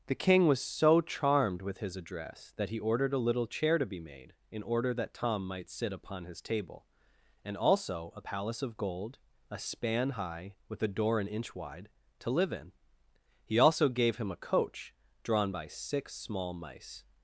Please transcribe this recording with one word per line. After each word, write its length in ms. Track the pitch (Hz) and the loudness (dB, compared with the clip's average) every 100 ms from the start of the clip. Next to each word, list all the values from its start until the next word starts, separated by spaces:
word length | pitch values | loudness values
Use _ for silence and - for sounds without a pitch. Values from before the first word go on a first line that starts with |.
| - | -4
The 80 | |
King 320 | 143 - 185 170 | 0 6 6 6
was 120 | 131 | 4
so 400 | - - 156 165 | 0 4 6 6
charmed 640 | 160 - 139 143 113 90 | 4 -2 2 4 2 0
with 160 | 95 95 | -4 -4
his 180 | 98 | -6
address 580 | 90 82 90 76 - - - | -6 -8 -8 -8 -12 -16 -6
that 120 | 98 | -4
he 100 | 110 | -2
ordered 340 | 107 117 135 | 0 2 2
a 60 | 135 | 2
little 280 | 117 120 117 | 2 0 -2
chair 300 | - 156 165 | 0 2 2
to 80 | |
be 140 | 110 90 | 0 -4
made, 340 | 80 67 64 - _ | -8 -14 -18 -20 _
in 140 | 110 | -8
order 300 | - 117 123 | 0 2 2
that 200 | 120 104 | -2 -4
Tom 340 | - 120 107 92 | -2 0 0 -2
might 220 | 92 90 | -6 -10
sit 240 | - 107 | -6 -6
upon 320 | 95 - 95 | -6 -8 -10
his 160 | 87 85 | -8 -12
table, 440 | - 113 82 82 _ _ _ _ _ _ | -4 -4 -4 -14 _ _ _ _ _ _
and 100 | 104 | -8
also 560 | 98 120 196 - 87 85 | 0 4 4 2 -6 -6
a 60 | - | -12
palace 420 | - 98 104 117 | -8 -4 -4 -4
of 160 | 127 113 | -6 -4
gold, 400 | 101 90 110 - _ _ _ | -4 -4 -8 -10 _ _ _
a 60 | - | -10
span 540 | - - 113 113 131 | -10 -4 -2 0 -2
high, 480 | 113 90 82 95 - _ | -4 -6 -6 -12 -16 _
with 140 | 104 | -4
a 40 | 107 | -2
door 320 | 98 107 113 | 0 2 2
an 80 | 101 | 0
inch 280 | 107 110 | -4 -6
wide, 340 | 90 78 80 104 _ _ _ | -8 -10 -10 -16 _ _ _
to 120 | - | -2
live 220 | 139 185 | 0 0
in. 200 | 95 92 _ _ _ _ _ _ _ | -2 -8 _ _ _ _ _ _ _
He 160 | _ 110 | _ 6
also 300 | 143 - 143 | 6 6 2
gave 280 | 123 120 110 | 4 2 2
him 140 | 104 | -4
a 60 | 90 | -4
coach, 560 | - 185 - - - _ _ _ | 0 2 2 -6 -16 _ _ _
drawn 280 | - 110 98 | 0 2 2
by 180 | 92 78 | -2 -8
six 480 | - - 143 - | -12 -4 -4 -4
small 380 | - - 101 90 | -14 -6 -4 -4
mice. 520 | 87 78 - - - _ _ | -6 -10 -12 -16 -18 _ _